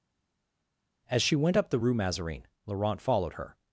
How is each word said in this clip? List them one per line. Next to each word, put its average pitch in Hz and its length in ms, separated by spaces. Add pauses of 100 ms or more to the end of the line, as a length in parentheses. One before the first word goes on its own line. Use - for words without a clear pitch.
(1080)
As 123 120
she - 140
went 170 220
up 202 120
the 127 100
Rue 120 160
Mazarine, 87 520 (200)
Laurent 101 360
followed 95 340
her. - 240 (160)